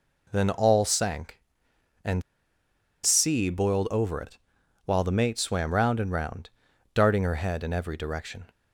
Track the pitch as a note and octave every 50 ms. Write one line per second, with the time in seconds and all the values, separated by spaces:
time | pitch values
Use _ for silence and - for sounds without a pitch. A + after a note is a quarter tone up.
0 | _ _ _ _ _ _ - G2+ G2 G2 - - A2 A2 G#2+ G#2+ G#2 - - -
1 | A2+ G2+ D#2+ D2+ D#2+ - - _ _ _ _ _ _ _ _ _ _ _ _ _
2 | _ G#2+ F#2 F#2 - _ _ _ _ _ _ _ _ _ _ _ _ _ _ _
3 | - - - - - D#3 D#3 B2 G2 F2+ F2 F#2 G2 G2+ G2 G2 G2 - A2 A2
4 | A2+ F#2+ D#2+ C#2+ - - - _ _ _ _ _ _ _ _ _ _ - G2 F#2
5 | F#2 F2+ F2+ G#2 A#2+ A#2+ A2 - - - G2+ F2+ E2 D#2+ E2+ G2+ A2+ A#2+ A#2+ A2+
6 | G#2 F#2 F2+ E2 D#2 - - - F2 - _ _ _ _ _ _ _ _ _ -
7 | G#2+ G#2+ G#2 G2+ F#2 F2 E2 D2+ F2 F#2+ F2 E2 E2+ E2 F2 F2 E2+ F2 D#2+ D2+
8 | D#2 D2+ D#2 D#2+ - - - F#2+ F2+ - _ _ _ _